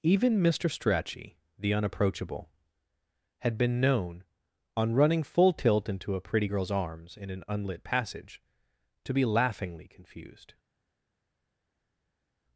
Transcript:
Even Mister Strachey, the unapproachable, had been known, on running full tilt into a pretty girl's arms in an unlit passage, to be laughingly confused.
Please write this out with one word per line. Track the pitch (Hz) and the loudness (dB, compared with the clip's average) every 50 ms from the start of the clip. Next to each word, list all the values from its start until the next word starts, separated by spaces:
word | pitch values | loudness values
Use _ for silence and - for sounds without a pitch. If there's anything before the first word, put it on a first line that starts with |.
| - | 4
Even | 160 196 190 233 254 226 202 | 2 2 4 4 2 2 4
Mister | 175 170 160 - - | 4 2 2 2 -2
Strachey, | 160 - - - 113 95 82 - - - - - - - _ _ _ _ - | -4 -4 0 0 0 0 0 -2 -6 -12 -12 -14 -16 -20 _ _ _ _ -4
the | 98 101 104 | 0 0 0
unapproachable, | 107 107 101 - - 104 98 98 - 95 82 73 71 - _ _ _ _ _ _ _ _ _ _ _ _ _ _ _ _ _ _ _ | 2 0 -2 0 2 0 0 2 -2 -8 -6 -8 -10 -10 _ _ _ _ _ _ _ _ _ _ _ _ _ _ _ _ _ _ _
had | - 120 113 107 | -2 -2 0 2
been | 123 123 123 120 | 0 0 2 2
known, | 127 139 135 113 90 87 85 87 - _ _ _ _ _ _ _ _ _ _ | 2 2 2 2 0 -4 -8 -12 -18 _ _ _ _ _ _ _ _ _ _
on | 113 110 113 113 | 0 0 2 4
running | 127 147 156 165 165 147 | 4 4 4 4 0 -2
full | - - - 180 190 | 0 4 6 6 6
tilt | 170 - - 117 104 107 - - | 4 4 4 4 4 4 2 -2
into | 98 92 - - 98 | -6 -6 -4 -4 -4
a | 92 | -4
pretty | - - - 110 104 | -4 0 0 0 0
girl's | 95 101 98 95 92 | 0 0 -2 -2 0
arms | 101 98 90 82 82 82 82 85 - | -2 -2 -2 -4 -8 -12 -16 -18 -16
in | - 101 95 | -12 -10 -10
an | 92 95 - - | -10 -10 -6 -6
unlit | 104 107 101 98 90 82 _ | -4 -4 -4 -6 -8 -8 _
passage, | - 123 127 117 - - - - - - - _ _ _ _ _ _ _ _ _ _ _ _ _ | -4 -2 -2 -2 -4 -10 -12 -14 -14 -20 -20 _ _ _ _ _ _ _ _ _ _ _ _ _
to | - 127 | -2 0
be | 135 131 | 0 2
laughingly | 117 107 113 127 123 101 - 98 90 85 80 78 | 2 2 2 0 0 -2 -6 -8 -8 -8 -14 -16
confused. | - - - 87 _ - 85 - - - - - - _ _ _ _ _ _ _ _ _ _ _ _ _ _ _ _ _ _ _ _ _ _ _ _ _ _ _ _ _ _ _ _ _ _ _ _ _ _ _ _ _ | -20 -20 -20 -20 _ -16 -16 -16 -16 -18 -20 -20 -20 _ _ _ _ _ _ _ _ _ _ _ _ _ _ _ _ _ _ _ _ _ _ _ _ _ _ _ _ _ _ _ _ _ _ _ _ _ _ _ _ _